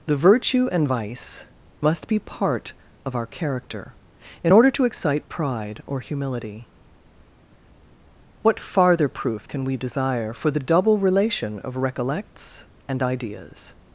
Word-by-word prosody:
The 150 - +3
virtue 240 - +5
and 165 -5 +2
vice 120 -2 -5 0.3
must 155 +2 +1
be 215 -1 +1
part - - -3 0.3
of 135 - -5
our 120 -1 -2
character 130 -2 -7 0.4
in 175 +3 +5
order 235 +7 +9
to 265 -1 +1
excite 150 -10 -1
pride 115 -9 -5
or 140 -1 -4
humility. 120 -6 -6 1.7
What 225 0 +4
farther 180 -5 +4
proof 110 -4 -5
can 135 -2 -5
we 135 0 -2
desire 125 -2 -3
for 155 +4 -1
the 150 - -1
double 180 +10 +4
relation 195 - +1
of 130 +4 -9
recollects 130 0 -5 0.2
and 135 -1 -3
ideas? 125 -4 -5
135 Hz, 135 wpm, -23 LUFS, 125-180 Hz, 1.7 s, order